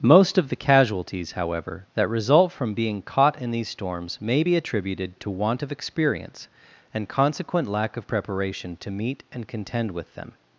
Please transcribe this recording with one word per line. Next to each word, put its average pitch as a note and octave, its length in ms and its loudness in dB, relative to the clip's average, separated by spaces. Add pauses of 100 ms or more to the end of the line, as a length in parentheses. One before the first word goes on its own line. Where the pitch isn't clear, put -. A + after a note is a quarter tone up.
Most F3 360 8
of C#3+ 100 -2
the - 60 -2
casualties, G#2 760 2
however, F2 600 -4
that G2+ 160 2
result C3 420 4
from A2+ 220 -4
being G#2+ 300 -2
caught C#3+ 360 2
in A#2+ 120 -4
these A#2 180 -2
storms F2 500 -8
may B2 240 0
be F3 140 2
attributed F#2+ 640 -2
to - 100 -8
want G#2 320 -2
of C#3+ 120 -6
experience, C3 760 -4 (480)
and A2 140 -4
consequent D3 580 0
lack G#2+ 300 -2
of A2 120 -10
preparation F#2+ 760 -4
to - 80 -10
meet A2 420 -6
and A#2+ 160 -10
contend A2 460 -4
with E2+ 220 -8
them. E2+ 180 -14 (260)